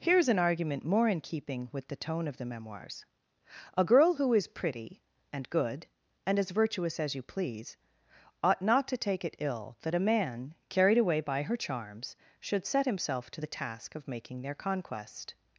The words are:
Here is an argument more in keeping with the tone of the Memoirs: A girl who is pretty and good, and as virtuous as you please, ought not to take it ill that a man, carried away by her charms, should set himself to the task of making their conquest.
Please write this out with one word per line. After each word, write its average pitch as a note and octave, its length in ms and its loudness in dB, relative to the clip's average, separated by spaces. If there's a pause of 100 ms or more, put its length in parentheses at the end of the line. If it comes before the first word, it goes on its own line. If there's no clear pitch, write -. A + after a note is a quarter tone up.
Here F4+ 160 4
is D4 120 4
an G3+ 100 4
argument E3+ 440 0
more A3 240 4
in F#3 140 2
keeping B2+ 500 -6
with C#3 180 -6
the C3+ 60 -4
tone D#3+ 320 -4
of C3+ 100 -6
the B2 80 -6
Memoirs: A2 600 -10 (720)
A F#3 60 4
girl C#4+ 320 8
who C4+ 180 2
is G#3 140 4
pretty B2+ 560 -6 (280)
and C#3 200 -6
good, C#3+ 340 0 (400)
and G3+ 140 2
as G3 100 0
virtuous F#3 500 0
as D3 140 -2
you C3+ 80 -6
please, B2 560 -6 (640)
ought F3+ 220 2
not A#3+ 240 4
to B3 100 -2
take G3 260 -2
it - 140 -4
ill A#2+ 460 -4
that D#3+ 100 -2
a F3+ 140 2
man, D3 480 0 (140)
carried G3 280 6
away F3 240 4
by C#3+ 220 -2
her F3+ 120 -2
charms, A2+ 600 -8 (240)
should - 260 -2
set C4+ 220 0
himself D3 420 -2
to - 120 -10
the D3+ 140 -6
task A#2 400 -8
of D3+ 140 -10
making B2+ 320 -8
their C#3 140 -6
conquest. F3 800 -6 (240)